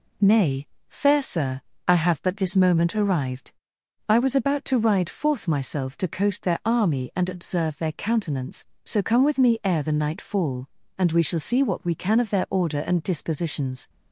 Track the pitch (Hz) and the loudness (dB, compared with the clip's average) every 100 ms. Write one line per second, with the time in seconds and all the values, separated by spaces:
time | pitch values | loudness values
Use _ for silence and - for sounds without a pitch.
0 | _ _ 196 226 165 135 - - _ - | _ _ 2 4 2 -2 -8 -20 _ -2
1 | 277 294 - 170 135 131 _ - - 175 | 0 2 0 0 -2 -4 _ -6 0 2
2 | 165 160 - 202 185 190 185 165 170 214 | 2 0 -2 -2 0 2 2 2 0 0
3 | 202 175 131 127 - _ _ _ _ _ | 0 0 -2 -6 -12 _ _ _ _ _
4 | - 226 262 269 277 285 - 254 220 196 | 0 2 2 0 0 -4 0 0 2 2
5 | 175 - 302 277 - 147 135 147 135 - | 0 -2 -2 0 0 -2 -2 -4 -4 -4
6 | 175 - 202 - 190 170 220 240 196 139 | -6 0 -2 0 -2 -2 0 0 2 0
7 | 127 - 180 185 - 180 160 147 160 - | -2 -2 -4 -4 -4 -2 -2 -2 -6 -4
8 | - 233 180 135 127 - - - - 214 | -2 -2 0 -4 -4 -6 -8 -12 -2 -2
9 | 190 233 285 285 247 226 196 165 147 151 | 2 2 2 2 2 2 0 0 0 0
10 | 151 165 - 202 156 123 131 - - - | 0 -4 -4 -2 -2 -4 -8 -18 -20 -2
11 | 175 170 160 165 - 247 262 175 175 165 | 2 2 2 0 0 0 0 -2 -4 -4
12 | 180 226 226 190 180 190 170 147 - 180 | 0 0 2 -2 0 -2 0 -2 0 -2
13 | - 165 - 151 165 - 131 131 - _ | 0 -2 -2 -2 -2 -2 -4 -4 -8 _
14 | _ | _